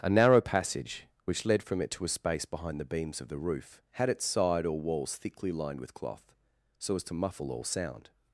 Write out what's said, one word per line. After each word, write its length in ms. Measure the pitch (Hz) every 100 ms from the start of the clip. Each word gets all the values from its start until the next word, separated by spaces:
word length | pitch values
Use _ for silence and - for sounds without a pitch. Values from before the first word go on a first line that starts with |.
A 60 | 92
narrow 320 | 104 120 123
passage 640 | - 98 - - 58 - - _ -
which 180 | 87
led 180 | 110 107
from 200 | - 92
it 100 | 82
to 140 | - 85
a 20 |
space 380 | - 87 80 -
behind 340 | 80 85 76
the 60 | 69
beams 340 | 82 80 73
of 80 | 62
the 100 | 71
roof 440 | 85 73 - - _
had 160 | - 127
its 160 | -
side 420 | - - 90 85 82
or 140 | 78
walls 380 | 80 80 65 -
thickly 340 | 101 - 95
lined 300 | 80 73 71
with 120 | 62
cloth, 420 | - 62 52 _ _ _ _ _ _
so 180 | - 92
as 80 |
to 100 | -
muffle 380 | 85 92 - 69
all 140 | 62 -
sound. 440 | 95 82 - - _ _